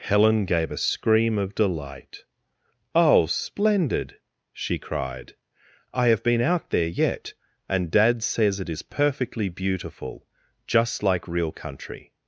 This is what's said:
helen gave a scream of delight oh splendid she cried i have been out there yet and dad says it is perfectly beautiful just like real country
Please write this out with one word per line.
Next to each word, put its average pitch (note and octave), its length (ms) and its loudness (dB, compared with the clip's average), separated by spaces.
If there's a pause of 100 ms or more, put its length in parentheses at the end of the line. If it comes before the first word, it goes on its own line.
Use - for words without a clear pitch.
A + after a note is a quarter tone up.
helen G#2+ 440 2
gave E2 260 0
a D2+ 60 -6
scream A2+ 600 0
of G2 160 -2
delight D2+ 720 -4 (720)
oh B2+ 320 6
splendid D#3+ 880 -2 (380)
she - 260 -4
cried C2 560 -6 (580)
i B2 140 0
have A2+ 160 4
been A#2+ 180 2
out D#3+ 300 0
there E2+ 160 2
yet G#2 460 -2 (340)
and F2+ 240 0
dad A2+ 320 2
says G2+ 380 0
it E2 80 -4
is D#2+ 120 -6
perfectly C3+ 680 -2
beautiful E2+ 760 -4 (420)
just - 360 0
like F#2 240 0
real E2+ 240 0
country - 600 -12 (160)